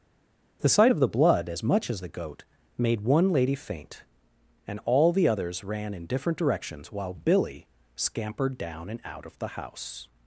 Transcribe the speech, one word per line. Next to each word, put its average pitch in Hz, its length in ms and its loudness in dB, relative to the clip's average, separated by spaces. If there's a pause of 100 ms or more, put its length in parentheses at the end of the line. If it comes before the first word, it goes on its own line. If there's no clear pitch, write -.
(600)
The 143 80 4
sight 226 240 8
of 196 80 4
the 139 80 6
blood 110 420 4
as 85 140 -6
much 165 260 2
as 107 120 -4
the 90 80 -8
goat 80 340 -8 (340)
made 117 260 0
one 156 280 4
lady 135 240 2
faint - 480 -10 (640)
and 104 200 -6
all 147 260 4
the 175 160 2
others 92 340 -2
ran 104 320 -6
in 85 140 -8
different 131 300 -2
directions 92 520 -2
while 98 240 -6
Billy 90 540 0 (260)
scampered 127 640 -4
down 85 320 -8
and 113 140 -8
out 78 200 -10
of - 140 -16
the - 160 -6
house. - 540 -12 (200)